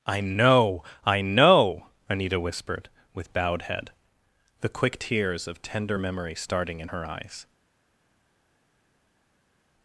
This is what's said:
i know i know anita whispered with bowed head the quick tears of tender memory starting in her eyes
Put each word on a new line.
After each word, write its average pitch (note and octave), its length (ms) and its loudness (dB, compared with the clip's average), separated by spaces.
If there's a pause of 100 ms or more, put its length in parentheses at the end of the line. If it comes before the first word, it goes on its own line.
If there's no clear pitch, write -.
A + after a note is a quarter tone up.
i G2+ 120 -2
know G#2 640 4 (220)
i G2+ 160 2
know G#2 680 6 (200)
anita F#2+ 300 0
whispered - 500 -8 (240)
with - 200 -10
bowed F2 300 0
head - 280 -10 (720)
the A2 80 -4
quick - 280 -2
tears G2 500 -4
of F2 140 -14
tender G#2 380 -4
memory F#2 380 -6
starting E2+ 440 -4
in D#2+ 100 -12
her E2 200 -8
eyes - 420 -12 (2500)